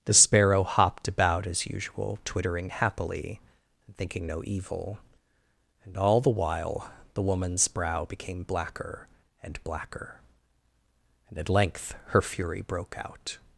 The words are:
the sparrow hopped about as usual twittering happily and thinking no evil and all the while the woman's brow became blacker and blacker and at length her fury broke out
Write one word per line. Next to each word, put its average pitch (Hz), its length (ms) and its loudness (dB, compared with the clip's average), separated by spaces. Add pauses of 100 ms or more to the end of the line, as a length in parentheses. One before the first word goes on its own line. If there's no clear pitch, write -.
the 107 100 2
sparrow 98 480 8
hopped - 440 2
about 90 380 2
as 90 220 -4
usual 101 580 -6
twittering 90 440 -4
happily 87 720 -4 (460)
and 101 100 -20
thinking 90 320 -6
no 80 200 -4
evil 92 540 -6 (840)
and 95 140 -12
all 101 240 6
the 139 80 4
while 82 600 -2 (260)
the 107 60 -2
woman's 90 460 0
brow 82 380 -2
became 92 380 -10
blacker - 640 -6 (340)
and - 220 -12
blacker - 560 -10 (1080)
and - 80 -10
at 82 120 -4
length 95 460 2 (120)
her - 140 6
fury 90 400 -6
broke - 360 -8
out - 420 -12 (180)